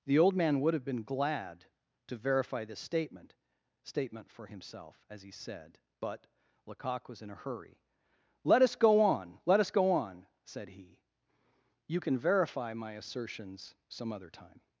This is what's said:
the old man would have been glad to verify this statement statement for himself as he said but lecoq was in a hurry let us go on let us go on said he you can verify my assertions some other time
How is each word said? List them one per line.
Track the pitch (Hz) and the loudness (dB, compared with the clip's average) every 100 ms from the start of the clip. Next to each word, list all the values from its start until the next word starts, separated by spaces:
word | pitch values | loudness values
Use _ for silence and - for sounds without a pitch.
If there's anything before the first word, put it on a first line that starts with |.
the | - 143 | 4 6
old | 180 | 6
man | 185 165 139 | 4 2 4
would | 147 | 2
have | 160 | 0
been | 127 123 | -2 -6
glad | 104 131 143 143 92 85 - _ _ _ - | -4 -2 -2 -2 -6 -14 -20 _ _ _ -12
to | |
verify | 120 123 135 123 123 | -6 2 2 0 -6
this | 110 107 | -6 -10
statement | - 165 160 90 80 _ _ _ _ _ | -4 -2 -2 -10 -20 _ _ _ _ _
statement | - - 135 110 - | -8 -6 -6 -10 -16
for | - | -16
himself | 104 101 - 104 80 _ _ | -14 -14 -14 -14 -16 _ _
as | 104 | -16
he | 98 | -16
said | - - 95 80 _ _ _ | -14 -12 -12 -14 _ _ _
but | 113 107 _ _ _ _ - | -8 -8 _ _ _ _ -18
lecoq | 104 135 123 - | -8 -6 -6 -8
was | 110 | -14
in | 107 | -12
a | |
hurry | 101 139 113 87 _ _ _ _ _ _ _ | -10 -8 -8 -12 _ _ _ _ _ _ _
let | 143 233 | 4 6
us | 254 | 6
go | - 220 214 | 6 6 8
on | 208 120 87 85 - | 6 2 -4 -6 4
let | 208 | 4
us | 208 | 6
go | 202 190 | 4 4
on | 170 104 90 92 _ | 2 0 -8 -18 _
said | - 123 101 | -14 -12 -12
he | 95 92 _ _ _ _ _ _ _ _ _ - | -14 -20 _ _ _ _ _ _ _ _ _ -6
you | 165 | -4
can | 160 | 0
verify | 131 147 196 160 139 117 | 0 4 2 2 -2 -6
my | 113 110 | -6 -8
assertions | 107 - 127 113 - 98 95 - _ _ | -10 -8 -8 -8 -8 -10 -12 -16 _ _
some | - 113 | -8 -6
other | 104 90 | -6 -10
time | - 90 - _ _ | -18 -20 -20 _ _